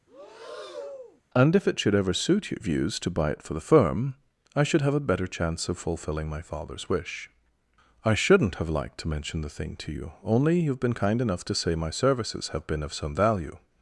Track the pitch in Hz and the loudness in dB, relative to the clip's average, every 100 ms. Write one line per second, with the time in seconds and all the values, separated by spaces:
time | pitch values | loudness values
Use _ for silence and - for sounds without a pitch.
0 | _ 508 571 880 466 - - 587 571 539 | _ -20 -20 -18 -16 -14 -12 -10 -12 -14
1 | 480 _ _ 123 135 190 - - 110 101 | -18 _ _ 4 6 6 2 0 2 4
2 | 92 87 - 202 - - 90 69 80 - | 2 0 2 0 0 -6 0 0 0 -2
3 | 92 87 76 - - 78 - 156 90 73 | -4 0 0 -2 -6 -8 6 6 6 0
4 | 135 - _ _ _ 139 147 160 143 143 | -4 -8 _ _ _ -2 2 2 2 0
5 | 143 90 92 - 82 82 - 87 85 82 | 0 0 -2 -2 -2 -2 -4 -4 -4 -4
6 | - 78 78 76 - 76 76 - - 90 | -4 -4 -4 -6 -8 -10 -10 -12 -2 -2
7 | - - - _ _ _ _ _ _ _ | -2 -12 -14 _ _ _ _ _ _ _
8 | 113 104 - 190 107 - 80 78 62 - | 0 2 6 6 6 -2 -2 -2 -4 -8
9 | 85 76 73 82 76 - 80 - - 73 | -4 -4 -4 -6 -6 -8 -10 -8 -10 -8
10 | 82 - 95 113 151 175 156 127 120 117 | -10 -10 0 2 4 2 0 0 -2 0
11 | 101 117 123 90 - - 87 82 80 - | 0 2 0 -2 -4 -2 0 0 -2 0
12 | 131 127 107 - - 80 - 76 73 - | 2 2 -4 -8 -6 -8 -4 -4 -4 -6
13 | 78 78 107 104 73 - _ _ | -4 2 2 2 -4 -12 _ _